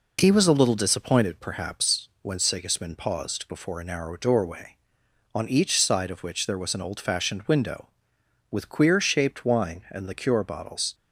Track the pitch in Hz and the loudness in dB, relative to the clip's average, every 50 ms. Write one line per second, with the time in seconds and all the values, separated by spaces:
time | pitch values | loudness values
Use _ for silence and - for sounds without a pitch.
0 | _ _ _ - 185 190 196 214 190 175 151 139 135 120 117 104 104 92 - 101 | _ _ _ 4 4 6 6 6 6 6 6 6 6 6 6 2 2 0 0 -2
1 | - - 135 123 110 90 82 _ - 98 - - 85 82 - _ - - - - | 2 4 4 4 4 4 -2 _ -10 -8 -8 -6 -8 -8 -6 _ 0 0 0 -2
2 | - _ _ _ _ 101 95 90 - - - 90 87 92 - - 92 82 85 - | -4 _ _ _ _ -8 -4 -2 -2 -2 -2 -4 -4 -6 -6 -4 -4 -10 -10 -6
3 | - 107 92 78 71 - - - - _ 87 - - - 87 85 85 90 90 85 | -4 -4 -4 -4 -6 -8 -8 -10 -8 _ -12 -10 -8 -8 -8 -8 -6 -8 -8 -8
4 | 82 82 87 87 - 123 127 113 95 85 76 - - - _ _ _ _ _ _ | -8 -8 -10 -2 2 2 4 4 2 0 -6 -12 -16 -18 _ _ _ _ _ _
5 | _ _ _ _ _ _ _ 107 113 104 127 139 190 - - - - - 113 92 | _ _ _ _ _ _ _ -4 -2 2 2 2 2 2 2 0 2 2 2 0
6 | 92 90 92 - - 87 85 - - - 101 92 92 87 - 95 90 90 104 - | 0 -4 -8 -8 -10 -8 -6 -6 -4 -4 -4 -4 -4 -4 -4 -4 -6 -6 -8 -6
7 | - - 92 90 - - 104 95 - - 156 147 110 85 71 - - _ _ _ | -4 -4 -2 -2 -2 -4 -6 -6 0 0 2 2 2 -2 -6 -10 -12 _ _ _
8 | _ _ _ _ _ _ _ _ _ _ - 104 - _ - - 151 160 180 196 | _ _ _ _ _ _ _ _ _ _ -6 -6 -6 _ 2 2 4 4 4 2
9 | - - - 156 139 135 - - - 120 120 117 98 85 82 90 - - - 98 | 2 0 2 2 0 0 -2 -2 0 2 2 2 2 -2 -6 -12 -14 -12 -10 -10
10 | 95 92 95 - - 135 123 110 95 - 82 78 87 - - - - - - _ | -8 -8 -10 -4 0 0 2 2 0 -4 -8 -10 -10 -12 -8 -6 -6 -6 -6 _
11 | _ _ | _ _